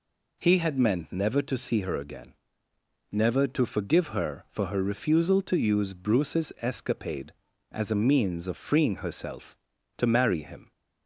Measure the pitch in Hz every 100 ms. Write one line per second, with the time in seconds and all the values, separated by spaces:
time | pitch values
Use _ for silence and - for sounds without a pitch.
0 | _ _ _ _ 170 185 165 139 117 92
1 | 80 92 101 131 139 127 - 110 95 76
2 | 73 67 60 _ _ _ _ _ _ _
3 | _ 104 110 127 139 135 123 - 101 170
4 | 165 107 80 73 _ - 92 98 95 101
5 | - 160 170 190 190 175 110 104 98 92
6 | 95 120 147 165 160 - 120 - - -
7 | - 71 69 _ _ _ _ - 104 104
8 | 117 143 101 85 87 - - 151 143 98
9 | 87 - 76 64 - - _ _ _ -
10 | 120 117 127 85 76 - - _ _ _